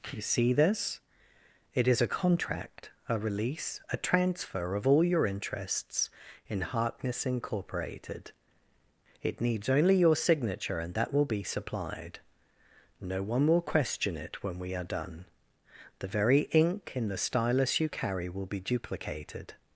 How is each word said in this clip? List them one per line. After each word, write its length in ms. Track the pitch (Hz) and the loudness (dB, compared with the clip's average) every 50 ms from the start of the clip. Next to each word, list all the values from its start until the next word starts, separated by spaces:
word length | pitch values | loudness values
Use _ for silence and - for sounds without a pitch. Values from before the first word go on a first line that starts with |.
| - - | -10 -8
You 100 | - 110 | -8 -8
see 300 | 101 - - 117 117 123 | -4 -2 2 2 4 4
this? 480 | 127 135 151 185 220 - - - - - _ _ _ _ _ _ _ _ _ _ _ _ _ _ _ | 4 4 4 4 4 0 -4 -8 -8 -10 _ _ _ _ _ _ _ _ _ _ _ _ _ _ _
It 140 | 135 117 | 2 4
is 140 | 127 123 - | 4 4 4
a 120 | 123 - - | 2 0 2
contract; 800 | - - 180 175 175 - - - 90 - - _ - - - - _ _ | 2 4 4 4 4 2 -4 -4 -6 -6 -10 _ -20 -20 -20 -20 _ _
a 100 | - 117 | -2 -2
release, 640 | 107 107 107 101 101 110 123 156 - - - - - - - - | 0 0 -2 0 0 -2 -2 -4 -4 -8 -8 -8 -10 -6 -6 -6
a 40 | |
transfer 760 | - - - - 180 180 185 180 - - - - 95 87 90 95 | -4 0 2 2 2 4 2 0 -2 -8 -6 -4 -4 -2 0 -2
of 100 | 104 107 | 0 4
all 200 | 135 139 156 170 | 6 6 6 6
your 200 | 175 180 165 123 | 4 2 2 2
interests 840 | 101 98 98 - - - 95 98 - - - - _ - - 104 - - - - - - - _ - | 2 0 -2 -6 -6 -6 -8 -6 -4 -6 -6 -6 _ -4 -4 -4 -4 -6 -20 -20 -20 -20 -20 _ -4
in 120 | 107 95 | -4 -2
Harkness, 640 | 92 - - 117 117 117 - - - 127 123 - - | -2 -2 0 0 0 0 -2 -2 -4 -4 -2 -2 -2
Incorporated. 1080 | 127 127 123 - - 120 101 92 - - 87 82 80 - - - - - - - - _ _ _ _ _ _ _ _ _ _ _ _ _ _ _ _ _ _ - | -2 -2 -2 -2 -4 -4 -4 -4 -4 -4 -4 -4 -4 -8 -10 -10 -10 -10 -10 -10 -16 _ _ _ _ _ _ _ _ _ _ _ _ _ _ _ _ _ _ -4
It 160 | 110 104 - | -4 -2 0
needs 300 | 117 120 117 107 107 - | 0 0 0 0 0 2
only 260 | 131 143 165 190 196 | 4 4 6 6 6
your 220 | 185 175 165 156 | 6 6 6 6
signature, 600 | - - - 165 147 127 104 92 - - - 98 82 | 4 4 2 4 4 2 -2 -2 -4 -4 -4 -4 -4
and 160 | 82 85 90 | -4 -4 -2
that 180 | 107 117 - 139 | -2 -2 2 2
will 120 | 143 147 | 2 2
be 180 | 139 113 101 95 | 2 0 -4 -4
supplied. 760 | - - - - - - 101 87 80 78 73 76 82 - - _ _ _ _ _ _ _ _ _ _ _ - _ _ _ _ | -4 -6 -6 -4 -4 -4 -4 -4 -4 -6 -8 -10 -12 -14 -16 _ _ _ _ _ _ _ _ _ _ _ -20 _ _ _ _
No 240 | 98 90 92 95 98 | -6 -4 -2 -2 -2
one 240 | 104 117 131 143 | -2 0 2 4
will 140 | 156 165 175 | 4 4 4
question 560 | 170 - - 156 127 - - - - 98 85 | 2 2 0 2 2 2 -2 -4 -4 -4 -4
it 260 | 76 78 - - - - | -4 -8 -8 -10 -6 -6
when 160 | 98 87 90 | -6 -4 -4
we 160 | 90 92 92 | -6 -4 -4
are 80 | 90 87 | -4 -4
done: 440 | 85 95 85 80 78 80 82 90 _ _ _ _ _ _ _ _ _ - - - - _ _ | -4 -4 -6 -6 -6 -10 -14 -14 _ _ _ _ _ _ _ _ _ -20 -20 -20 -20 _ _
the 80 | - | -8
very 420 | 95 - 107 101 117 135 147 147 - | -4 0 2 4 4 4 4 2 4
ink 480 | - 160 160 170 185 202 _ - - | 4 4 6 4 2 -2 _ -8 -4
in 100 | 127 117 | -2 -2
the 100 | 104 98 | -2 -2
stylus 600 | - - - - 120 113 120 123 131 135 - - - | -2 -4 0 0 0 2 2 2 2 2 0 0 0
you 80 | 156 | -2
carry 400 | 156 - - - 104 95 92 87 | -2 -2 -4 -4 -4 -2 -2 -4
will 200 | 90 90 95 98 | -4 -4 -6 -6
be 120 | 90 104 98 | -4 -6 -6
duplicated. 960 | 90 - 123 120 - - 98 - - - 76 76 73 - - - - - - _ _ _ _ | -2 -2 -2 -2 -2 -4 -6 -6 -4 -6 -6 -8 -8 -10 -10 -10 -10 -12 -16 _ _ _ _